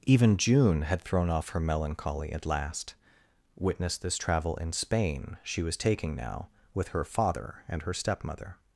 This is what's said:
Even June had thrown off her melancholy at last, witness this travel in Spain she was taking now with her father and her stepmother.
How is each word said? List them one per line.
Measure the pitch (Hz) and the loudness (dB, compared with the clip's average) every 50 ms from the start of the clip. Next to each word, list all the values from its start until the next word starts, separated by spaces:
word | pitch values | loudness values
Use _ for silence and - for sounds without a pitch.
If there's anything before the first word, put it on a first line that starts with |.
| - | 8
Even | - 131 120 123 110 101 | 6 8 8 8 6 6
June | 90 - - 120 143 135 104 82 76 73 | 4 4 4 6 6 6 6 4 2 0
had | 76 92 85 - | 0 -2 -4 -2
thrown | - - 90 87 85 | 0 0 2 2 2
off | 82 78 76 - | 0 0 -2 -2
her | - 85 | -4 -2
melancholy | 80 80 78 78 78 76 76 - - 78 73 73 76 73 | 0 0 0 0 -2 -4 -6 -6 -6 -6 -4 -4 -6 -6
at | - 76 - | -8 -6 -2
last, | 80 78 73 71 73 82 - - - - _ _ _ _ _ _ _ _ _ _ _ _ | -2 -2 -2 -2 -4 -8 -8 -10 -12 -16 _ _ _ _ _ _ _ _ _ _ _ _
witness | - 92 95 - - 90 87 - - | -2 0 0 0 0 -2 -4 -4 -4
this | - 90 - | -4 -6 -4
travel | - - - 85 80 80 87 73 | -4 0 0 0 2 2 -2 -4
in | - 85 82 | -2 -4 -6
Spain | - - - - 110 113 107 82 71 65 - - - - - | -4 -6 -2 0 0 2 2 0 -2 -4 -8 -10 -12 -12 -10
she | - - - | -6 -4 -2
was | 82 82 82 | -2 -2 -4
taking | - - 110 107 - - 80 76 | 0 0 0 0 0 -2 -6 -4
now | 64 60 57 50 - - - _ _ _ _ _ | -6 -6 -8 -8 -10 -12 -14 _ _ _ _ _
with | 98 87 - | -4 -4 -2
her | - 85 - | -2 -4 -4
father | - - - 110 95 80 58 57 53 - - - | -2 0 0 2 2 0 -2 -6 -10 -14 -16 -10
and | - - 80 | -8 -6 -6
her | - 90 90 | -4 -6 -6
stepmother. | - - 107 98 - - - 76 - - 95 92 _ _ _ _ | -4 -2 -4 -4 -2 -4 -8 -8 -8 -12 -14 -14 _ _ _ _